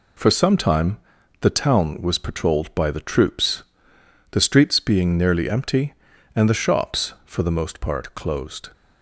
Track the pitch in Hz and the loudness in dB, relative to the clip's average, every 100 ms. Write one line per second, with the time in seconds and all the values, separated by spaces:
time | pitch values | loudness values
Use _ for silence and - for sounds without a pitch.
0 | _ - 110 - 180 202 - 78 85 107 | _ 0 0 2 2 2 2 2 0 -4
1 | _ _ _ _ 113 - 147 117 80 71 | _ _ _ _ 0 0 2 2 0 -4
2 | 87 85 - - 90 76 80 - 78 76 | -4 -4 -6 -4 0 0 -2 -4 -2 -4
3 | - - 101 - - - - _ _ _ | -2 2 2 2 -6 -6 -14 _ _ _
4 | _ _ _ - - 139 147 - - 98 | _ _ _ -2 4 4 4 0 0 2
5 | 90 85 90 87 - 110 - 131 147 _ | 2 2 2 0 -2 -4 -2 -2 -4 _
6 | _ _ _ - 110 113 - 170 - - | _ _ _ 0 2 2 0 0 -2 -6
7 | - - _ - 85 82 80 - 80 71 | -8 -10 _ -4 -2 -2 -4 -6 -6 -6
8 | - - 85 71 73 - - _ _ _ | -8 -8 -6 -6 -8 -14 -18 _ _ _